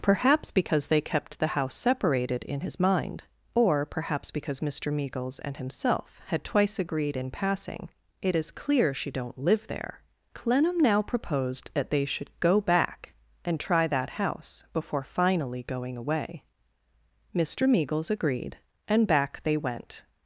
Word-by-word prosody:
Perhaps 255 +10 +4
because 155 -6 +2
they 155 -1 +4
kept 150 0 -3
the 155 0 +1
house 135 -2 +1
separated 140 - +2
in 140 -1 -4
his 185 - -6
mind, 185 +1 +1 0.3
or 175 -12 +4
perhaps 155 -1 -4
because 145 -2 -4
Mister 150 -1 -2
Meagles 135 -2 -3
and 140 -1 -7
himself 130 0 -2
had - - -2
twice 205 -1 +2
agreed 155 -5 -1
in 130 0 -3
passing, 195 +6 -3 0.3
'It 185 -2 +2
is 160 0 +1
clear 250 - +2
she 140 - -4
don't 125 -2 -6
live 210 +11 +2
there,' - - -7 0.3
Clennam 295 +9 +2
now 210 -9 +5
proposed 135 - -2
that 140 -3 -1
they 140 -1 +2
should 145 0 -4
go 180 +4 +5
back 175 -4 +1 0.3
and 170 -3 -1
try 165 0 +3
that 135 -1 -2
house 200 -3 -2
before 150 -3 -2
finally 155 -6 0
going 125 0 -6
away. 155 +5 -4 0.9
Mister 175 - +1
Meagles 160 - +2
agreed, 155 - -1 0.3
and 220 +1 +5
back 145 -7 +2
they 155 -1 +2
went. 125 -6 -6
155 Hz, 155 wpm, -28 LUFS, 140-195 Hz, 0.9 s, now